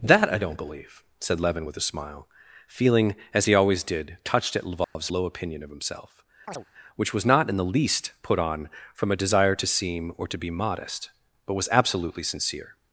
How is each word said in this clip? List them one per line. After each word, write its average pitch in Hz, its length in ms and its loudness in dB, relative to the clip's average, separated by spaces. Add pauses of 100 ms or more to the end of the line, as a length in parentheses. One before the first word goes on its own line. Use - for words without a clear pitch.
"That 185 300 6
I 101 60 0
don't 82 180 -4
believe," 76 480 -12 (160)
said 85 220 0
Levin 82 240 0
with 76 120 -10
a - 120 -4
smile, 76 400 -10 (400)
feeling, 117 480 4 (180)
as 104 120 2
he 104 100 6
always 98 260 4
did, 80 420 -6
touched - 320 0
at - 60 0
Lvov's 85 480 -6
low 90 180 -2
opinion 82 380 -8
of 73 60 -16
himself, - 560 -12 (720)
which 107 160 -2
was 104 140 -2
not 139 240 6
in 98 80 0
the 95 60 2
least 127 480 -2 (100)
put 98 160 0
on 78 320 -2 (240)
from 101 180 -2
a 95 60 0
desire 98 360 4
to 95 120 -4
seem 85 500 -4
or 92 120 -6
to 87 100 -8
be 85 120 -6
modest, 90 600 -6 (340)
but - 80 -4
was 98 180 -2
absolutely 87 520 2
sincere. - 540 -8 (160)